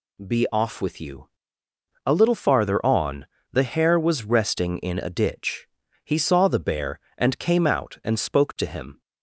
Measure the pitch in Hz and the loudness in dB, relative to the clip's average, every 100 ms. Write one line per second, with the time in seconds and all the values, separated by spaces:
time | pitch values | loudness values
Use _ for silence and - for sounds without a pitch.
0 | _ - 98 117 117 107 110 - 95 - | _ -18 -2 0 2 0 -2 -2 -6 -6
1 | 73 69 - _ _ _ _ _ _ _ | -12 -12 -18 _ _ _ _ _ _ _
2 | - 165 220 233 - 131 98 98 131 113 | 0 4 4 4 2 4 2 0 2 0
3 | 73 71 - _ _ 123 131 156 160 170 | 0 -6 -12 _ _ -2 -2 0 2 2
4 | 160 147 107 117 104 - 87 87 90 87 | 0 -2 0 0 0 -2 -2 -2 -4 -4
5 | - 90 101 - - - - _ _ _ | -4 -2 -2 -2 -10 -10 -18 _ _ _
6 | _ 156 - 180 190 117 82 76 69 69 | _ -2 2 4 4 2 -2 -2 -4 -8
7 | _ - 123 - - 175 165 78 - - | _ -2 -2 -2 0 2 2 0 -4 -10
8 | - 110 - 139 143 - 85 82 65 71 | -4 -4 0 2 2 -2 -6 -6 -10 -16
9 | _ _ | _ _